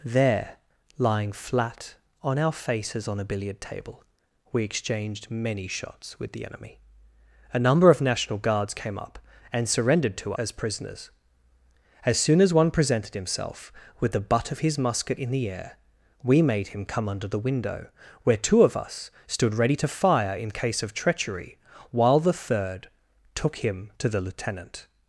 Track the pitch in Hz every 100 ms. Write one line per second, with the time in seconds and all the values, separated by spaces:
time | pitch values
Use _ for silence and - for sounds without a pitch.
0 | 127 123 135 101 98 - _ _ _ -
1 | 120 107 104 98 - 123 117 - - -
2 | _ _ 139 131 160 - - 113 104 117
3 | 110 101 98 98 101 98 - - - -
4 | _ _ _ _ _ 120 104 - - 110
5 | 107 104 - 113 113 104 95 - - -
6 | - - - - - - - - _ _
7 | _ _ _ _ _ 127 123 151 180 147
8 | 135 117 - 104 113 107 104 - 110 98
9 | - - _ - - 120 117 - 117 170
10 | 123 98 101 98 113 - 113 - - -
11 | - _ _ _ _ _ _ _ _ _
12 | 127 113 - 160 196 160 165 - 139 113
13 | 104 101 92 - - - - - - -
14 | 120 110 101 117 - 143 156 143 123 117
15 | - 131 123 135 113 92 - - _ _
16 | _ _ 120 143 156 107 98 104 95 -
17 | 107 98 98 107 123 135 101 90 - _
18 | - - - 110 - 226 170 - - -
19 | - _ - - 117 107 120 143 - -
20 | 190 143 101 101 110 - 120 110 107 -
21 | - - - 92 - - _ - - 117
22 | 120 147 175 170 - 110 95 92 - _
23 | _ _ _ - 151 - 113 95 104 _
24 | 123 101 92 - - 92 - - - _